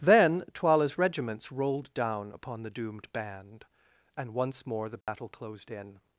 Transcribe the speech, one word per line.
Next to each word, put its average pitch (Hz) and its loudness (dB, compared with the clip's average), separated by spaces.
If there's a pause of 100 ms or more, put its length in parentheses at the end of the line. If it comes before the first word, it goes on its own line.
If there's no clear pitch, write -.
Then 180 8 (100)
Twala's 156 4
regiments 147 -2
rolled 135 -2
down 107 -2
upon 113 -10
the 110 -8
doomed 107 -8
band, 101 -10 (520)
and 123 -8
once 127 -4
more 110 -4
the 113 -10
battle 110 -8
closed 107 -14
in. 101 -12 (180)